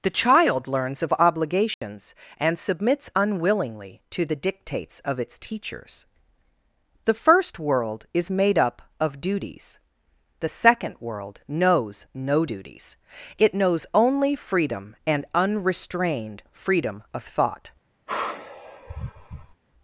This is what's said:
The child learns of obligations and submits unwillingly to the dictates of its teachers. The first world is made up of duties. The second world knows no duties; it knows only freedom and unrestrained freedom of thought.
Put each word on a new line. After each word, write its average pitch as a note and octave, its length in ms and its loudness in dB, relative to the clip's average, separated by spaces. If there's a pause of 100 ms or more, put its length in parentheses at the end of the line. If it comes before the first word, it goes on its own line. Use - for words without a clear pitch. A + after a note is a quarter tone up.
The F#3+ 60 0
child B3 580 4
learns C3+ 360 -2
of D#3 160 0
obligations D#3+ 960 0 (240)
and E3 180 0
submits G3+ 580 0
unwillingly E3 840 -2 (100)
to E3+ 140 -2
the D3+ 100 -2
dictates C3+ 680 -6
of C3 180 -4
its - 180 -6
teachers. - 720 -10 (960)
The A3+ 80 2
first F4 460 2
world B2 540 0
is F3 180 0
made G3 260 2
up B2+ 240 2 (180)
of C#3+ 220 -2
duties. E3+ 560 -6 (640)
The D#3+ 100 -2
second F#3+ 520 4
world G#2 480 -8
knows D3+ 640 2
no C#3+ 320 0
duties; - 540 -6 (400)
it G#3+ 180 4
knows F3+ 400 2
only C#4 400 4
freedom A#2+ 600 -2 (100)
and D3 260 0
unrestrained F3 1160 -2
freedom A#2+ 640 -2
of B2 100 -8
thought. - 480 -2 (2250)